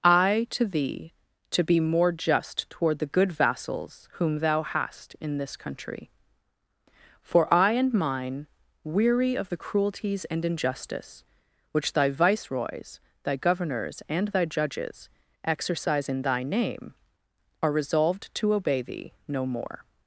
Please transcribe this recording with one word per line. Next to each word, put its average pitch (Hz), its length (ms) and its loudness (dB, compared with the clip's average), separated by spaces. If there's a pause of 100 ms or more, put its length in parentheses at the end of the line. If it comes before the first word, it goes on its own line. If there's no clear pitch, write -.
I 190 460 6
to - 160 2
thee 160 480 -4 (380)
to 175 120 2
be 165 160 6
more 165 320 4
just - 580 0
toward 156 300 0
the 143 120 -4
good 190 200 4
vassals 120 800 -2
whom 151 260 0
thou 156 240 0
hast - 560 -6
in 147 200 -4
this 139 180 -6
country: - 520 -10 (1120)
for - 320 4
I 190 200 4
and 254 200 2
mine, 135 540 -2 (380)
weary 240 500 2
of 202 140 -4
the 175 80 -4
cruelties 202 720 -2
and 160 180 -2
injustice - 800 -4 (480)
which - 220 -2
thy 139 160 2
viceroys, 139 920 -2 (240)
thy 143 100 0
governors, 143 760 -2
and 185 200 -2
thy 190 180 0
judges, - 640 -4 (340)
exercise 156 640 -2
in 135 140 -2
thy 127 220 0
name, 147 500 -4 (680)
are 156 80 2
resolved 156 640 0
to 208 180 2
obey 147 300 0
thee - 300 -12 (140)
no 135 200 -2
more. - 360 -6 (240)